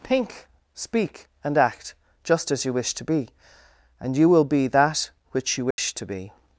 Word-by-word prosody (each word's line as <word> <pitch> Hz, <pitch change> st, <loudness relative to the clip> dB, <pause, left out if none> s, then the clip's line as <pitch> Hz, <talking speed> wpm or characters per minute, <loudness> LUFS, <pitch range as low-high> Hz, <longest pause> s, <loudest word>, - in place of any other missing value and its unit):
"Think, 255 Hz, -3 st, -2 dB, 0.2 s
speak 225 Hz, -5 st, -4 dB, 0.2 s
and 145 Hz, +1 st, -2 dB
act -, -, +2 dB, 0.3 s
just 165 Hz, -1 st, +1 dB
as 140 Hz, -2 st, 0 dB
you 130 Hz, -, -2 dB
wish 125 Hz, -2 st, -1 dB
to -, -, -9 dB
be, 155 Hz, -6 st, -1 dB, 0.7 s
And 130 Hz, +1 st, -5 dB
you 160 Hz, +3 st, +6 dB
will 165 Hz, -4 st, +7 dB
be 140 Hz, -2 st, +1 dB
that 145 Hz, +3 st, +3 dB, 0.2 s
which 130 Hz, +1 st, -1 dB
you 130 Hz, -, -4 dB
wish 130 Hz, -, -1 dB
to -, -, -7 dB
be." 95 Hz, +1 st, -10 dB
145 Hz, 180 wpm, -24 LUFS, 130-160 Hz, 0.7 s, will